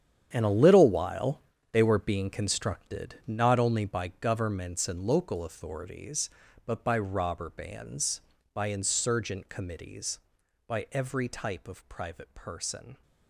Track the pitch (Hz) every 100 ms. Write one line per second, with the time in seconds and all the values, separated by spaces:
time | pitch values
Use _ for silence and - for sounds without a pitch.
0 | _ _ _ 127 107 101 160 196 139 87
1 | 90 90 123 147 _ _ _ 113 110 104
2 | - 98 95 - 101 - - 95 _ -
3 | 85 - - 110 120 123 120 113 101 90
4 | 90 - 117 113 110 98 90 87 - 87
5 | 101 156 170 87 82 - 82 80 87 87
6 | 92 147 - - - - - 113 - 117
7 | 98 98 87 82 82 - 85 107 117 139
8 | - - _ _ _ 107 104 101 95 -
9 | 123 117 101 98 - - 90 82 92 104
10 | - - _ _ _ _ _ 113 - 135
11 | 131 135 123 - 117 90 - 90 _ -
12 | 85 82 - - - 85 - - - 131
13 | _ _